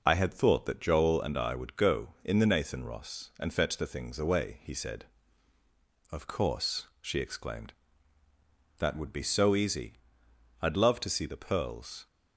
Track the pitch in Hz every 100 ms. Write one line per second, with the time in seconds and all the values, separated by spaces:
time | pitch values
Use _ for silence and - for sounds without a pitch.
0 | - 85 92 - 123 73 - - - 80
1 | 82 80 71 67 60 64 64 - 101 62
2 | 55 - - 104 110 87 71 65 60 57
3 | - - - - 80 82 82 - 78 67
4 | 60 64 78 90 52 55 - 67 60 55
5 | - _ _ _ _ _ _ _ _ _
6 | _ 76 - - 92 58 - - - _
7 | - 71 62 - 62 55 - _ _ _
8 | _ _ _ _ _ _ _ _ 76 76
9 | 73 71 - - 101 101 104 - 55 -
10 | _ _ _ _ _ _ 82 82 113 120
11 | - - 78 73 - 95 62 57 - -
12 | - _ _